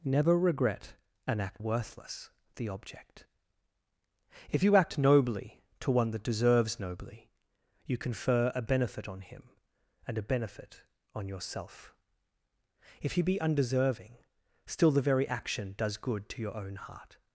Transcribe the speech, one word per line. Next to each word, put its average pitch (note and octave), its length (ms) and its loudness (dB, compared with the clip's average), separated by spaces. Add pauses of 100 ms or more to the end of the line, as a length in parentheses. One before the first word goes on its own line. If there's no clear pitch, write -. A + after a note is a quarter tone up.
Never D3+ 340 4
regret C3+ 580 0 (320)
an A2+ 120 0
act G2 240 -6
worthless - 720 -6 (280)
the A2+ 120 -6
object. - 560 -14 (1300)
If C#3+ 120 0
you G3+ 140 6
act F3 220 4
nobly C3+ 640 4 (160)
to - 120 -2
one A#2 200 2
that G#2+ 120 -6
deserves A#2 560 2
nobly, G2 520 -10 (560)
you B2+ 100 0
confer B2 580 0
a B2+ 60 -4
benefit A#2+ 480 -2
on F#2+ 140 -10
him - 260 -18 (580)
and A2 120 -4
a G#2 40 -4
benefit - 600 -6 (320)
on G2+ 120 -6
yourself: - 680 -10 (1040)
if C#3+ 120 -2
he F3+ 100 2
be F#3 180 0
undeserving, C3 800 0 (480)
still - 240 4
the C#3 100 4
very C3+ 260 2
action A2+ 520 -6
does G#2+ 180 -2
good G#2 320 -4
to - 140 -8
your G#2 120 -6
own G2 200 -8
heart. - 420 -16 (180)